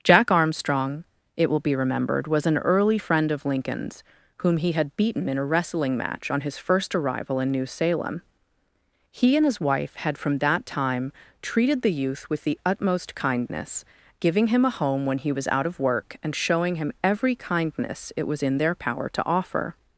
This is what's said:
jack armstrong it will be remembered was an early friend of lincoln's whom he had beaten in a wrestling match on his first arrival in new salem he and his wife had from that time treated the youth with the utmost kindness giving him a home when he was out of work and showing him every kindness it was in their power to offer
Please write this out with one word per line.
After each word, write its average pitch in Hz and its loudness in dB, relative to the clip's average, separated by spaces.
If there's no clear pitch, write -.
jack 196 8
armstrong 151 2
it 165 4
will 151 2
be 143 0
remembered 131 0
was 156 0
an 156 2
early 202 2
friend 156 0
of 143 -6
lincoln's - -4
whom 170 2
he 170 0
had 151 -2
beaten 202 0
in 135 -2
a 139 -2
wrestling 151 -2
match - -6
on 143 -2
his 143 -6
first - -2
arrival 131 -2
in 131 0
new 135 -2
salem 170 -2
he 254 2
and 302 4
his 269 2
wife 143 -2
had 147 -2
from 143 0
that 147 2
time 131 -2
treated 254 0
the 220 2
youth 135 -4
with 151 -4
the 147 -2
utmost 185 -2
kindness 120 -4
giving 196 2
him 247 4
a 254 2
home 139 0
when 135 0
he 143 -2
was 135 -2
out 139 0
of 175 -6
work 123 0
and 151 -4
showing 175 0
him 147 -4
every 208 2
kindness - -4
it 156 -4
was 147 -4
in 135 0
their 160 0
power 131 -4
to - -4
offer 175 -2